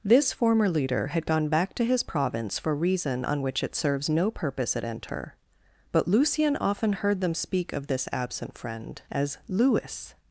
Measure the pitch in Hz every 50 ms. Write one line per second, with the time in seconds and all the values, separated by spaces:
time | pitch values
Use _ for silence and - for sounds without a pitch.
0 | - 196 226 277 285 - - - 240 226 226 220 214 190 160 156 135 131 127 113
1 | 107 139 147 170 - - 160 156 151 151 151 160 185 - - - 226 226 254 247
2 | - - - 156 139 123 - 117 117 101 - - - 160 151 143 165 180 185 175
3 | - 147 127 127 127 - 143 143 135 135 131 - - - - - - 147 143 139
4 | 147 160 156 160 180 220 226 - - 143 - - 123 - - 117 117 117 113 -
5 | - - - - - - - _ _ _ _ _ _ _ _ _ _ _ - 165
6 | - - 185 233 294 - - - 302 302 285 - 202 196 202 - - 214 202 -
7 | - 202 208 185 190 170 165 - - - - 185 175 - - 143 139 - 135 127
8 | - - - 131 123 120 - - 120 113 - - - 117 113 113 113 113 143 -
9 | - _ - 139 143 143 - - - - 185 190 240 269 240 - - - - -
10 | - - - _ _ _